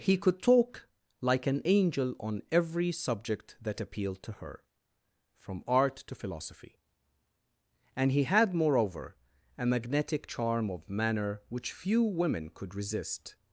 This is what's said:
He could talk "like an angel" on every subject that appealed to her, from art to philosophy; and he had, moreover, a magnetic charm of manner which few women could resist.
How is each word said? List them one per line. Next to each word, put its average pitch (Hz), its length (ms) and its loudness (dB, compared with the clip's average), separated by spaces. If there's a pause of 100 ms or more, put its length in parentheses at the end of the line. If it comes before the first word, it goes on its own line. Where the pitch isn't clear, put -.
He 190 160 4
could 185 240 2
talk 247 460 4 (340)
"like 127 240 2
an 139 180 0
angel" 165 560 2
on 107 220 -4 (100)
every 170 400 0
subject - 680 -4
that 107 180 -4
appealed 98 440 -4
to - 80 -10
her, 82 320 -12 (720)
from - 320 -10
art 131 300 2 (100)
to 127 80 -10
philosophy; - 640 -10 (1160)
and 135 160 2
he 139 120 2
had, 190 320 2
moreover, 117 600 0 (440)
a 127 80 -2
magnetic 123 600 0
charm 117 460 -2
of 87 180 -8
manner 104 600 -2
which 123 240 -8
few 220 280 0
women 165 480 0
could 95 260 -10
resist. 101 600 -6 (180)